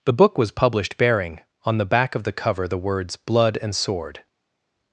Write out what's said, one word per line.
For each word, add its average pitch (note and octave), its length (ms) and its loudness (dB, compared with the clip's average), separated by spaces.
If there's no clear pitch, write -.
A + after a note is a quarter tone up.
The C3 80 2
book F#3 260 4
was A2+ 140 0
published A2+ 460 0
bearing G2 440 0
on A2+ 120 0
the G#2 80 0
back A#2+ 300 0
of A2+ 80 -4
the G#2+ 80 -4
cover F#2 380 -4
the G2 80 -2
words: F#2+ 400 -4
"Blood A2+ 440 0
and G#2+ 140 -6
Sword. E2 480 -6